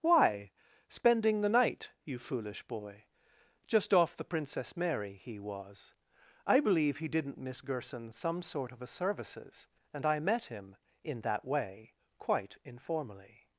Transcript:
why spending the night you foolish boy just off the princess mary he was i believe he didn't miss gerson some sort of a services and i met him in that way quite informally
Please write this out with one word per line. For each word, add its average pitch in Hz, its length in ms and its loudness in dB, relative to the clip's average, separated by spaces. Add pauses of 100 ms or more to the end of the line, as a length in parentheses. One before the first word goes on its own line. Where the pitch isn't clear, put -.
why 127 500 6 (380)
spending 220 520 4
the 208 80 2
night 226 420 2 (140)
you 127 140 -4
foolish 107 440 -4
boy 104 420 -8 (640)
just 214 260 2
off 175 240 4
the - 60 -8
princess 147 520 -4
mary 110 480 -2
he 110 160 -8
was 101 540 -8 (520)
i 233 140 6
believe 165 380 2
he 160 100 -6
didn't 139 300 -2
miss 127 240 -6
gerson 120 520 -6
some 170 300 -4
sort 131 300 -4
of 120 100 -14
a 123 60 -8
services - 800 -6 (260)
and 143 120 -4
i 151 140 2
met 202 260 0
him 98 300 -10 (280)
in 123 180 -4
that 107 240 0
way 110 480 -4 (240)
quite 123 460 -2
informally 120 840 -8 (100)